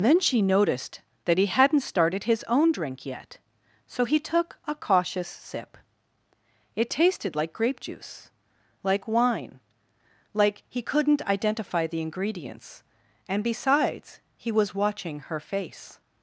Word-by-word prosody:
Then 300 +10 +7
she 260 - +3
noticed 190 -8 +1 0.2
that 170 -1 +3
he 195 - +5
hadn't 270 +8 +5
started 185 -3 +1
his 225 0 +1
own 290 +8 +5
drink 135 - -6
yet, 130 -2 -10 0.5
so 245 - -1
he 300 +6 +3
took 335 +2 -1
a 300 - -1
cautious 180 -9 +1
sip. - - -11 1.0
It 230 +1 0
tasted 315 - +2
like 155 +1 -2
grape 235 +4 -1
juice, - - -12 0.5
like 195 +2 0
wine, 235 +2 +1 0.7
like 205 -1 +2
he 245 - -5
couldn't 295 +2 +2
identify 200 -4 0
the 165 0 -4
ingredients, 175 - -6 0.5
and 200 +2 -1
besides 265 +5 0 0.2
he 230 - -4
was 210 -2 +2
watching 195 -7 -2
her 155 +2 -6
face. 195 +2 -7
210 Hz, 135 wpm, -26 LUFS, 180-250 Hz, 1.0 s, Then